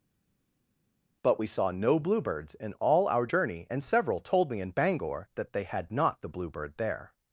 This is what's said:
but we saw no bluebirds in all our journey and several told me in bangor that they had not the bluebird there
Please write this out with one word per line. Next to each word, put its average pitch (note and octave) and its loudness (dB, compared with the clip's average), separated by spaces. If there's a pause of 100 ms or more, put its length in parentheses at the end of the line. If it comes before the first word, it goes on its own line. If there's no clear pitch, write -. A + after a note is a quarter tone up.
(1200)
but B2 4
we A2 -4
saw F#2+ 0
no A#2 2
bluebirds C#3+ -2
in G#2+ -8
all D#3 2
our A#2+ 2
journey A#2 -2
and C3+ -2
several D3 2
told F3+ 2
me A2 -2
in F#2 -4
bangor A2+ 0
that - -6
they G2+ -2
had F#2 -4
not C#3 0
the F2 -8
bluebird D#2 -6
there G2+ -4 (200)